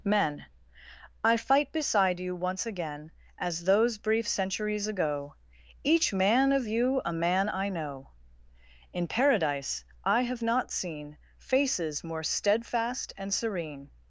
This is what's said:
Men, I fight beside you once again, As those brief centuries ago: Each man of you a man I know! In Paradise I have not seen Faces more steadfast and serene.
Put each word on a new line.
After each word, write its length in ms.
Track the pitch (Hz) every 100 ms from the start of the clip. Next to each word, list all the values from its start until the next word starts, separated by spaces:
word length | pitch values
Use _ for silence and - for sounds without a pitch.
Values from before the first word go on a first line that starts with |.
Men, 440 | 196 208 160 147 - - - - - - - -
I 140 | 220 226
fight 340 | - 277 294
beside 480 | 320 294 208 190 175
you 160 | 180
once 300 | 180 180 185
again, 460 | 233 185 160 147 156 - - -
As 280 | 180 170
those 340 | 170 202 240 214
brief 280 | 214 220 220
centuries 600 | - 190 - 214 208 202
ago: 480 | 190 156 143 143 - - - - -
Each 280 | 269 330 -
man 400 | 190 190 240 269
of 140 | 277
you 380 | 226 226 247 269
a 80 | -
man 340 | 165 170 185 202
I 200 | 190 202
know! 400 | 180 151 135 - - - - - - - - -
In 140 | 180 170
Paradise 760 | - 277 214 156 143 135 - - -
I 200 | 190 226
have 180 | 240 247
not 300 | 226 240 -
seen 480 | - 180 151 147 151 - -
Faces 680 | - 262 277 - 160 147
more 200 | 165 160
steadfast 920 | 156 - 202 226 226 233 233 254 -
and 160 | - 196
serene. 600 | - 226 190 160 139 139 - -